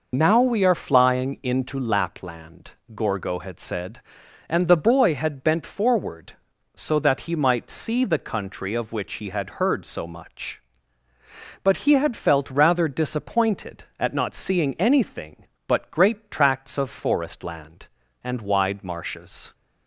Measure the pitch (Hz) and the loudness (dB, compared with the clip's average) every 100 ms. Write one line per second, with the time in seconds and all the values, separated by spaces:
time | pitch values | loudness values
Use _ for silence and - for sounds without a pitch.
0 | _ 131 160 226 254 226 185 170 - 135 | _ 0 4 4 4 2 2 2 4 6
1 | 127 127 131 135 127 127 127 139 120 101 | 6 4 -2 -4 0 0 0 -4 0 0
2 | 90 - 90 82 80 82 - _ _ 107 | 0 -6 -12 -10 -14 -18 -20 _ _ -2
3 | 110 95 95 90 92 87 - 92 92 117 | -2 0 -2 -4 -6 -12 -6 -6 -6 -12
4 | _ - - - - 170 170 170 202 269 | _ -20 -20 -20 -4 -2 4 4 4 4
5 | 220 131 156 139 160 165 - - 226 233 | 2 2 -4 -2 0 0 -4 -2 0 0
6 | 101 82 - - _ _ _ - - 151 | -2 -10 -16 -20 _ _ _ -18 -2 2
7 | 139 131 - 165 135 123 - - - 240 | 2 0 -2 0 2 2 -4 -10 -4 -2
8 | 240 160 - 110 98 - 98 117 110 110 | 0 -2 -2 -4 -4 -6 -4 -4 -4 -6
9 | 98 - 101 101 92 - 190 123 - - | -6 -8 -6 -6 -6 -2 -2 -2 -6 -8
10 | 85 85 82 - - - _ _ _ _ | -8 -10 -16 -14 -12 -12 _ _ _ _
11 | _ _ _ - - - 190 190 285 285 | _ _ _ -20 -20 0 0 2 4 4
12 | 285 226 - 143 135 135 156 175 160 151 | 2 0 2 2 2 4 4 4 -2 0
13 | 151 151 - 233 226 185 - - - _ | -2 -4 -4 0 0 -2 -8 -16 -20 _
14 | 123 143 117 - - 185 143 - 214 285 | -2 -2 -4 -6 -2 0 0 0 2 2
15 | - - 78 - - _ - 123 - - | 0 -6 -12 -16 -20 _ 0 0 0 2
16 | 196 226 _ - 139 131 - - 135 - | 2 2 _ 2 2 2 -6 -4 -4 -4
17 | 131 95 85 - 90 82 78 85 - _ | -2 0 -2 -8 -10 -10 -14 -20 -20 _
18 | _ _ 123 123 101 98 95 101 92 85 | _ _ -8 -6 0 0 0 -2 -6 -8
19 | - 85 90 - - _ _ _ | -8 -10 -14 -16 -16 _ _ _